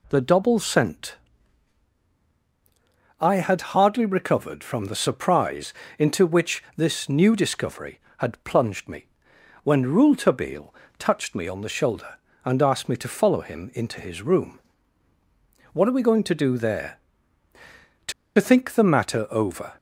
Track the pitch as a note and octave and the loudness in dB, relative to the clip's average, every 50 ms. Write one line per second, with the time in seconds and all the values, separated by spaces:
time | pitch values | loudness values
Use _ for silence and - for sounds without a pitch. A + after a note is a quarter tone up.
0 | _ - - C#3 B2+ - F3 F#3+ F#3+ A#3+ A#3+ G#3 - - - E3+ A#2+ E2+ - _ | _ 0 0 0 4 4 2 4 4 2 0 2 0 2 2 2 2 2 -4 _
1 | - - - _ _ _ _ _ _ _ _ _ _ _ _ _ _ _ _ _ | -16 -18 -18 _ _ _ _ _ _ _ _ _ _ _ _ _ _ _ _ _
2 | _ _ _ _ _ _ _ _ _ _ _ _ _ _ _ _ _ _ _ _ | _ _ _ _ _ _ _ _ _ _ _ _ _ _ _ _ _ _ _ _
3 | _ _ _ _ D#3+ F3 G3+ F#3 E3 - F#3+ F3 - - - F#3+ G3 G#3 G3+ B3+ | _ _ _ _ 0 2 2 2 0 0 -2 -2 -2 -2 2 4 4 4 4 0
4 | A3+ G3+ F#3+ F3+ - - D3+ A2 - D#2 D2+ C#2+ - - - A#2 G2 G2+ G#2+ - | -2 0 -2 -4 0 0 -2 -2 -2 -8 -16 -16 -10 -8 -6 -6 -6 -6 -6 -4
5 | - D3 B2 _ - - F3+ D#3 G#2+ D2 C#2 C#2+ C#2+ - - - - - - - | -2 -4 -4 _ 0 2 2 2 2 0 -4 -8 -12 -14 -16 -18 -20 -20 -2 0
6 | D3+ D3+ - - F#3+ E3 D#3+ F3 E3 - - - - - _ - D#3 D#3+ - - | 0 0 4 2 2 4 4 0 0 0 -8 -8 -10 -16 _ -2 -2 -2 -2 -4
7 | - - C#3 D3 F#3 G#3+ A3+ G3 E3+ - - - - D#2+ - - D2+ C#2+ - _ | -4 -2 2 4 4 4 4 2 -2 -4 -2 -6 -8 -8 -8 -12 -14 -16 -16 _
8 | _ _ _ - C#3 B2 - _ _ - - D#3+ B2 G#2+ G2 - _ - D#2 C#2+ | _ _ _ -6 -6 -6 -6 _ _ 2 2 2 2 2 -4 -8 _ -12 -14 -14
9 | _ _ _ _ _ _ _ _ _ _ _ _ _ C#3+ D3+ C#3 B2+ B2+ D3 G#3+ | _ _ _ _ _ _ _ _ _ _ _ _ _ 0 2 2 2 2 2 4
10 | D4 D4+ C4+ - - F#3+ C3+ - D2+ C2+ - D2+ D2+ - _ - - _ _ _ | 4 4 4 2 2 0 0 0 -6 -8 -8 -14 -16 -18 _ -20 -20 _ _ _
11 | - - G3+ - - - - G#2 E2+ F2+ F#2+ G2 G#2 G#2 - - D#3 B2+ G#2 - | -2 -2 -2 -2 -4 -10 -8 -6 -6 -6 -8 -8 -10 -10 -4 -2 -2 -2 -2 -4
12 | - - - _ _ _ _ _ _ B2+ B2+ C3 D3 C#3 C3 - - - B2 - | -12 -18 -20 _ _ _ _ _ _ -2 0 2 2 2 0 -2 -4 -6 -6 -6
13 | - - - - - G#3 D#3 F2+ - - E2 D#2 F2 - _ - - - - - | -6 -12 -4 0 0 2 2 0 -4 -10 -12 -12 -14 -12 _ -8 -8 -8 -10 -12
14 | E2+ F#2 E2+ E2+ G2+ D3 F#3+ D#3+ - - - - _ _ _ _ _ _ _ _ | -12 -12 -12 -10 -2 0 0 0 0 -4 -14 -20 _ _ _ _ _ _ _ _
15 | _ _ _ _ _ _ _ _ _ _ _ _ _ _ _ D3+ F#3+ A#3+ B3+ C4+ | _ _ _ _ _ _ _ _ _ _ _ _ _ _ _ 0 2 2 2 2
16 | A3 A#3+ A3+ A3 G3 - F3 D3+ D3 C3 B2+ A#2+ A2+ A2 G#2 E2 - - - _ | 2 2 2 2 2 0 -2 0 0 0 0 0 -2 -2 -2 -4 -6 -10 -14 _
17 | _ _ _ _ _ _ _ _ _ _ _ - - - - - _ _ _ _ | _ _ _ _ _ _ _ _ _ _ _ -20 -20 -20 -20 -20 _ _ _ _
18 | _ - - _ _ _ _ G#3 - - B3+ B3+ B3+ - - - A3 F#3 D3+ B2 | _ -14 -14 _ _ _ _ 0 4 4 4 4 4 0 0 2 4 4 4 4
19 | G2+ - - A2+ G#2+ - A2+ A2 G#2+ F#2+ E2 - - - - _ | 2 0 -4 -6 -6 -2 -2 -2 -2 -2 -4 -8 -14 -14 -14 _